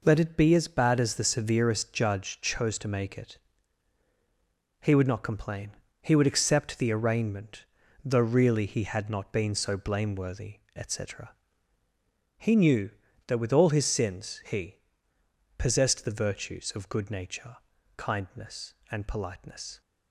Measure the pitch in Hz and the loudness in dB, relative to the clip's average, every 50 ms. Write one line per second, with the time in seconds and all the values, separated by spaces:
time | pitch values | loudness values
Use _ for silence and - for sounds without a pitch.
0 | _ 160 151 151 170 160 - - 156 160 170 175 160 - _ - 123 123 123 120 | _ 4 4 4 4 0 2 4 6 6 6 4 2 0 _ 0 2 2 4 2
1 | 123 110 - - 110 - - 123 110 110 113 113 117 117 110 - - _ _ - | 0 -2 -2 -2 -2 -2 -2 -2 0 0 2 2 2 2 0 -2 -4 _ _ -2
2 | 120 107 101 95 92 - - _ - - - - 120 113 104 - - 107 101 98 | 0 0 0 -2 -6 -10 -12 _ -6 -6 -4 -2 -2 -2 -4 -4 -6 -6 -4 -4
3 | 98 98 - - - - - _ _ _ _ _ _ _ _ _ _ _ _ _ | -6 -6 -8 -14 -16 -16 -20 _ _ _ _ _ _ _ _ _ _ _ _ _
4 | _ _ _ _ _ _ _ _ _ _ _ _ _ _ _ _ - - 147 139 | _ _ _ _ _ _ _ _ _ _ _ _ _ _ _ _ 2 4 6 6
5 | 135 131 120 107 - - 110 98 - - 104 98 101 104 - - _ _ _ _ | 6 4 0 -2 -4 -6 -8 -6 -8 -8 -8 -8 -10 -12 -16 -20 _ _ _ _
6 | _ - 156 147 143 143 - - - - 156 147 - - - - 131 117 110 110 | _ 2 4 4 4 4 2 0 0 2 2 2 0 -4 -8 -4 -2 -2 -2 0
7 | 113 113 113 117 113 107 98 98 104 107 - - _ _ _ _ _ _ _ _ | 0 0 0 0 -2 -4 -6 -8 -12 -14 -20 -20 _ _ _ _ _ _ _ _
8 | - 135 127 123 120 113 117 127 123 123 113 110 104 95 - 120 101 - - 110 | -4 0 2 2 2 4 4 4 4 4 4 2 -2 -2 -2 -4 -4 -2 -4 -4
9 | 101 107 107 98 98 _ - 110 107 107 101 - - - 101 95 _ - 104 101 | -4 -4 -6 -6 -6 _ -2 -2 -2 0 -2 -4 -2 -4 -4 -4 _ -2 -2 -2
10 | 107 104 98 95 92 92 90 101 101 98 104 _ _ _ _ - - - - - | -2 -2 -4 -6 -6 -8 -10 -10 -14 -16 -16 _ _ _ _ -14 -10 -8 -8 -8
11 | - - - - - - _ _ _ _ _ _ _ _ _ _ _ _ _ _ | -8 -12 -12 -16 -18 -20 _ _ _ _ _ _ _ _ _ _ _ _ _ _
12 | _ _ _ _ _ _ _ _ - 208 226 220 180 151 135 110 98 95 _ _ | _ _ _ _ _ _ _ _ 2 4 6 6 8 6 6 4 0 -4 _ _
13 | _ _ _ _ _ - 127 117 117 113 131 147 185 165 147 151 127 - - - | _ _ _ _ _ -4 -2 -2 0 4 6 6 6 6 6 2 2 2 0 0
14 | 120 101 92 92 101 - - - - - - 104 85 101 _ _ _ _ _ _ | 0 -2 -2 -8 -12 -14 -16 -16 -10 -6 -6 -6 -6 -8 _ _ _ _ _ _
15 | _ _ _ _ _ _ _ _ _ _ _ - - 127 117 139 131 123 - - | _ _ _ _ _ _ _ _ _ _ _ -2 -2 0 2 2 2 2 0 -2
16 | - 120 107 - 107 104 101 - - - - - - - - 107 95 _ - 110 | -4 -8 -4 -2 -2 -2 -2 -4 -10 -12 -12 -10 -10 -10 -10 -10 -10 _ -6 -6
17 | 101 - 107 95 92 - - - - 123 123 - _ _ _ _ _ _ _ - | -4 -4 -8 -10 -8 -10 -12 -14 -14 -18 -20 -20 _ _ _ _ _ _ _ -10
18 | - - 110 101 95 - _ - 104 - - - - - _ _ _ _ 117 107 | -4 -4 -4 -4 -4 -8 _ -16 -16 -14 -14 -16 -16 -18 _ _ _ _ -8 -8
19 | 101 - - 110 98 87 92 - - 82 - - - - - - _ _ _ _ | -6 -6 -6 -6 -6 -8 -10 -14 -18 -18 -16 -14 -16 -16 -16 -20 _ _ _ _
20 | _ _ | _ _